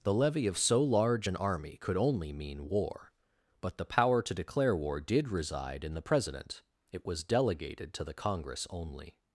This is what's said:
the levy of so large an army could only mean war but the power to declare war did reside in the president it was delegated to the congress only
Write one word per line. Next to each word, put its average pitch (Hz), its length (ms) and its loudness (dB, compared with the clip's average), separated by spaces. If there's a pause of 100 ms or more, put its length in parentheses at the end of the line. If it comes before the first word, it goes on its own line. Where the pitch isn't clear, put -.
the 101 100 2
levy 139 340 2
of 92 100 0
so 120 240 4
large 117 480 4
an 92 80 0
army 78 400 -2
could 90 220 0
only 98 340 2
mean 71 380 -8
war - 420 -2 (500)
but 92 160 -4
the 87 80 -4
power 123 360 4
to - 120 -6
declare 120 420 2
war 73 240 -2
did 120 300 0
reside 73 540 -4
in 78 100 -6
the 80 80 -6
president 104 600 -2 (300)
it 90 140 -10
was 82 180 -4
delegated 78 680 0
to 82 100 -6
the 76 100 -8
congress 76 560 -4
only 76 500 -10 (140)